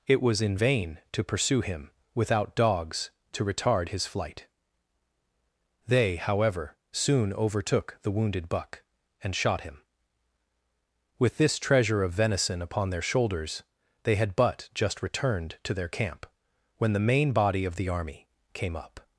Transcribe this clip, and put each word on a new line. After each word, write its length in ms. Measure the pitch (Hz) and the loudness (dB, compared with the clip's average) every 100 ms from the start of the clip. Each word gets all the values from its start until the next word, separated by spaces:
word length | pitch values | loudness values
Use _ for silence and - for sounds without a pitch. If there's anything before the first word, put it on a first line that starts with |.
| - | 4
It 140 | 131 | 4
was 200 | 123 104 | 4 2
in 160 | 107 98 | 0 2
vain 420 | 120 135 85 78 _ | 2 2 -2 -10 _
to 120 | - | -6
pursue 380 | 104 98 - 131 | -4 -2 2 2
him, 280 | 101 82 69 _ _ | 0 -6 -10 _ _
without 420 | 120 110 110 101 - | -2 2 2 0 2
dogs 540 | 113 90 80 - - _ _ | 2 2 -2 -8 -10 _ _
to 100 | - | -4
retard 460 | 101 95 123 104 87 | -4 0 2 2 0
his 160 | 95 - | -6 -6
flight. 400 | 101 80 - - _ _ _ _ _ _ _ _ _ _ _ _ _ - | -6 -8 -12 -20 _ _ _ _ _ _ _ _ _ _ _ _ _ 0
They 300 | 127 104 85 | 2 4 0
however 600 | - 101 110 87 78 _ _ | 0 2 2 0 -10 _ _
soon 420 | - - 139 104 | -4 2 2 2
overtook 640 | 101 110 104 - 117 - - | 0 0 0 0 -2 -2 -6
the 100 | 107 | -2
wounded 380 | 101 113 92 85 | 0 0 -2 -4
buck, 320 | 95 - - _ _ _ _ | -6 -6 -18 _ _ _ _
and 140 | 98 90 | -6 -2
shot 260 | 120 92 | 0 -2
him. 200 | 82 69 _ _ _ _ _ _ _ _ _ _ _ _ _ _ | -6 -16 _ _ _ _ _ _ _ _ _ _ _ _ _ _
With 180 | 117 - | 0 4
this 220 | 156 - | 2 2
treasure 420 | - 135 110 107 | 2 4 4 2
of 120 | 92 | 0
venison 480 | 87 110 98 - 87 | 2 2 2 -2 -4
upon 280 | 85 - 98 | -4 -2 -2
their 120 | 87 | -2
shoulders, 600 | - 131 117 87 78 - _ _ _ _ | 0 0 0 -2 -6 -10 _ _ _ _
they 120 | - 101 | 0 2
had 180 | 110 | 2
but 360 | 92 120 - - | 2 2 0 -12
just 280 | - 104 - | -4 -4 -2
returned 560 | 95 - 135 98 80 - | -6 -4 -2 -2 -4 -10
to 100 | - | -6
their 160 | 95 87 | -6 -4
camp 360 | - 104 73 - _ _ _ _ _ | -4 -6 -6 -20 _ _ _ _ _
when 160 | 113 | 0
the 60 | 101 | 2
main 340 | 110 135 147 | 2 2 2
body 320 | 113 101 95 92 | 2 2 2 -2
of 100 | 85 | -2
the 140 | 92 | -2
army 380 | 87 80 69 _ _ _ | -2 -4 -10 _ _ _
came 220 | - 92 82 | -8 -6 -6
up. 260 | - - _ | -10 -20 _